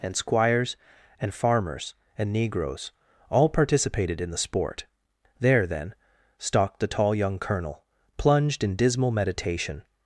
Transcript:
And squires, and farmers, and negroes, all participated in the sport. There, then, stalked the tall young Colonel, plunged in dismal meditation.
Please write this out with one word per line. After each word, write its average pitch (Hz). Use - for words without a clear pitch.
And 92
squires, 117
and 101
farmers, 107
and 104
negroes, 98
all 143
participated 107
in 87
the 85
sport. -
There, 120
then, 82
stalked -
the 107
tall 104
young 98
Colonel, 85
plunged 147
in 98
dismal 123
meditation. 90